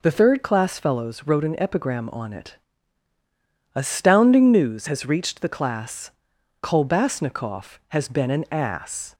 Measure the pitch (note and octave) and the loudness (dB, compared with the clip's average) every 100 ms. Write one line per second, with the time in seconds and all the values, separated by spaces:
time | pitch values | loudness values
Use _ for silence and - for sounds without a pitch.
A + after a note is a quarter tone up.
0 | E3 D3 A3+ C4+ - G3 F#3 - D3+ B2 | 0 4 4 4 2 0 0 -2 -2 -2
1 | A#2 - C#3 D3+ D#3 D#3+ D3 F3 C3+ B2 | -4 -8 -2 0 0 -2 -2 -2 -2 -4
2 | A#2 - A2 G2+ - _ _ _ _ _ | -6 -8 -10 -10 -16 _ _ _ _ _
3 | _ _ _ _ _ _ _ - C3+ - | _ _ _ _ _ _ _ -8 -6 0
4 | F#3+ G3 A#3+ C4 B3+ A3 B2+ A2 - B2 | 4 6 8 6 6 6 2 -4 -8 -8
5 | B2+ D#3+ F3 - E3+ - C3 A#2 A2 - | -2 -4 -4 -6 -8 -4 -4 -4 -10 -14
6 | - _ _ _ _ _ - D#3+ C3+ E3+ | -16 _ _ _ _ _ -2 0 2 0
7 | C4 - D3 - A2+ F#2+ - - _ D3+ | 0 -2 -6 -4 -8 -8 -14 -20 _ -4
8 | C#3 C3+ B2+ C#3+ - D#3 B2 E2+ - - | -2 -4 -2 -2 -4 -4 -4 -6 -10 -12
9 | - | -12